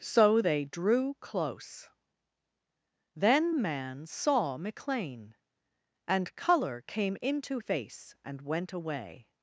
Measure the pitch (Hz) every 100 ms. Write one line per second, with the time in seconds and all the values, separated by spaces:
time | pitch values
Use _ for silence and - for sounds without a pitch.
0 | - - 208 220 202 151 143 170 190 247
1 | 262 285 - 196 147 104 - - - _
2 | _ _ _ _ _ _ _ _ _ _
3 | _ 151 202 285 339 330 190 143 131 131
4 | 160 - 302 269 156 131 190 - - 262
5 | 160 120 107 - _ _ _ _ _ _
6 | - 190 180 - - 339 165 120 - 214
7 | 196 190 269 285 - 262 - 160 113 -
8 | - - 131 139 143 160 180 185 160 143
9 | 95 87 - _